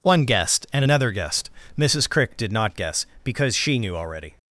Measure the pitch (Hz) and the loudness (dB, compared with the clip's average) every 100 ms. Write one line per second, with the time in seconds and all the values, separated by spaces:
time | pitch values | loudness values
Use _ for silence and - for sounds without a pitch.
0 | 180 180 131 107 85 - - 139 135 147 | 6 4 4 2 2 -2 0 0 2 2
1 | 127 98 78 - - - - - 147 151 | 2 -2 -4 -6 -6 -18 -10 0 0 2
2 | - 156 123 - 110 110 107 - 82 - | 0 0 0 -2 -2 0 -2 -2 -6 -6
3 | - - - 120 135 - - 127 101 85 | -8 -8 -8 -2 0 0 0 0 -2 -4
4 | 82 80 76 _ _ | -6 -10 -14 _ _